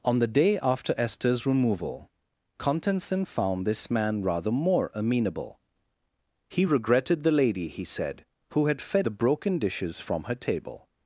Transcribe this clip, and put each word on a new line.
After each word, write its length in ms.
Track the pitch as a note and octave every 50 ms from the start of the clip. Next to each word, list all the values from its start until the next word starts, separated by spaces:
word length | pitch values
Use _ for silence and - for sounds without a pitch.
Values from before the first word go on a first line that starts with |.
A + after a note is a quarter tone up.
| -
On 160 | A#2+ A#2+ B2
the 80 | A#2
day 300 | A2+ A2 C#3 D#3+ G3+ G#3 -
after 360 | - C3 C3 - - - -
Esther's 480 | - A#2+ A2+ - - - B2 B2+ B2 -
removal, 640 | C3+ C3+ C3 B2+ A#2 G#2 E2+ F2 C#2+ B1+ C2+ - _ _ _ _ _ _ _ _ _ _
Contenson 680 | - - C#3+ D3 E3 - G3+ G3 F#3+ - - F#3+ F#3+ F#2+
found 400 | - - - G2+ F#2+ F#2+ F#2 F#2
this 260 | G#2 G#2+ - - -
man 320 | A#2+ A2+ G#2+ G#2+ A2 G#2 F#2+
rather 280 | F#2 E2+ E2+ E2+ G#2+
more 400 | A2+ C3+ D#3+ F#3 F#3 D3 F#2 - -
amenable; 640 | A2 G#2+ A2+ B2 B2 A2+ F#2+ D#2+ D#2+ B1+ - - _ _ _ _ _ _ _ _ _ _ _ _ _ _ _ _ _ _ _
he 160 | - E3+ F#3+
regretted 600 | F3+ D#3 A#2+ A2 A2 A#2+ B2+ B2+ - F3+ D3+ D3
the 80 | D#3+
lady, 360 | D#3 D3 C3+ A#2+ G2 F#2 E2+
he 160 | D#2+ - - F2
said, 400 | - - - E2+ C#2+ - - _ _ _ _ _ _ -
who 140 | D3+ D3+
had 140 | D3+ D3 C3+
fed 260 | - - - G3
the 80 | F3+ A#2
broken 480 | G#2 G2+ A2+ B2 D3 - - G3+ F#3 D#3
dishes 400 | A2+ F#2+ - - G2 E2+ E2 -
from 240 | - - F#2 E2 D#2
her 100 | - B2
table. 540 | B2 - - F#2+ D#2 - - - - _ _ _ _ _